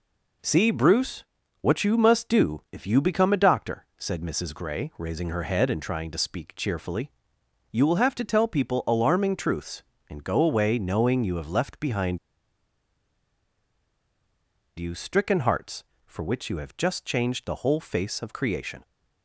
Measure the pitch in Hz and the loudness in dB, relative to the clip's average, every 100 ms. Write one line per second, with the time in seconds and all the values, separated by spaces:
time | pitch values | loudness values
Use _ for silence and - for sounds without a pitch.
0 | _ _ _ _ - 160 226 156 160 233 | _ _ _ _ 0 2 4 4 6 6
1 | 262 - _ _ _ _ - - 202 226 | 2 -10 _ _ _ _ 0 2 2 4
2 | 220 233 - 233 90 76 _ - 95 120 | 6 4 4 4 4 0 _ -12 2 2
3 | 151 180 190 202 190 131 - - _ _ | 2 2 2 4 4 4 -2 -10 _ _
4 | - 87 85 76 82 76 82 76 151 - | -6 -4 -4 -4 -6 -6 -6 -6 -6 -6
5 | 82 80 87 85 82 92 135 85 - 82 | -6 -4 -4 -4 -2 0 0 0 -4 -6
6 | 80 78 - 90 78 - 107 85 - 90 | -6 -6 -6 -8 -12 -8 -4 -4 -4 -6
7 | 147 _ _ _ _ _ _ 110 147 175 | -6 _ _ _ _ _ _ 0 2 4
8 | 254 - 233 214 226 147 127 127 - 117 | 0 0 0 0 2 0 0 -2 0 2
9 | 120 180 196 190 - 82 - - _ _ | 4 2 0 -2 -2 -2 -6 -16 _ _
10 | _ 78 80 104 165 113 104 120 92 101 | _ -10 -2 2 2 2 2 0 0 2
11 | 123 127 104 87 76 95 135 - 147 101 | 2 2 0 -2 -2 -2 -2 -6 -4 -2
12 | 92 90 _ _ _ _ _ _ _ _ | -2 -2 _ _ _ _ _ _ _ _
13 | _ _ _ _ _ _ _ _ _ _ | _ _ _ _ _ _ _ _ _ _
14 | _ _ _ _ _ _ _ - 85 87 | _ _ _ _ _ _ _ -8 -6 -8
15 | - 196 202 190 117 85 - - _ _ | -2 -2 0 2 2 0 -4 -16 _ _
16 | _ - 80 120 - 87 71 - 185 - | _ -8 -4 -4 -4 -6 -6 -2 -2 -2
17 | - 131 123 123 - 80 131 156 - 98 | -4 -2 0 -2 -6 -2 0 0 0 -2
18 | 101 - 113 - 127 78 - - _ _ | -2 -6 -10 -4 -2 -2 -6 -14 _ _
19 | _ _ | _ _